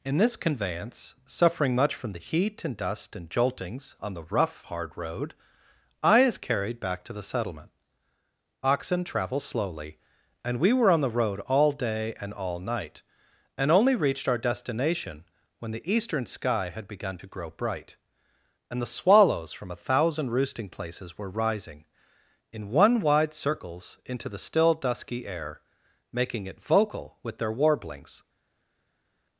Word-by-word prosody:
In 135 +2 -1
this 230 +5 +4
conveyance, 110 - -4
suffering 155 -5 +3
much 140 +4 +3
from 115 -6 -7
the 85 - -10
heat 190 - -2
and 125 - -3
dust - - -4
and 85 -2 -10
joltings 120 - -2
on 105 -2 -6
the 85 - -9
rough 80 - 0
hard 85 -1 -7
road, 85 -1 -6 0.7
I 230 +4 +8
is 260 -3 +3
carried 115 0 -2
back 90 -3 -4
to - - -9
the 105 - -8
settlement. - - -4 0.9
Oxen 140 +6 +2
travel 140 -5 -2
slowly, 80 - -4 0.4
and 120 0 -2
we 190 +9 +5
were 245 -5 +6
on 165 -4 +5
the 135 -3 +1
road 110 -4 0
all 140 +6 +4
day 110 -5 -3
and 100 0 -7
all 90 -4 -5
night, 115 +6 -5 0.6
and 135 +2 +2
only 215 +11 +7
reached 140 - 0
our 125 -2 +2
destination 125 - -2 0.4
when 115 - -7
the 110 +7 -7
eastern 200 - +1
sky 110 -9 -1
had 110 +2 -10
begun 95 -3 -7
to 95 - -15
grow 90 -4 -9
bright, - - -6 0.7
and 120 +1 -3
the 120 - +1
swallows 185 - +7
from 95 -3 -9
a 90 - -11
thousand 150 0 +2
roosting 120 -4 -1
places 85 +1 -10
were 100 -2 -7
rising 105 -8 -3 0.7
in 105 -2 -9
one 210 - +6
wide 150 0 +3
circles 140 - -4
into 125 -1 -5
the 100 - -9
still, 160 - +4
dusky 125 -3 -3
air, 80 -6 -7 0.5
making 120 -5 -2
it 95 - -12
vocal - - +2
with - - -8
their 110 -1 -1
warblings. 135 - -1
120 Hz, 155 wpm, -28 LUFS, 95-150 Hz, 0.9 s, I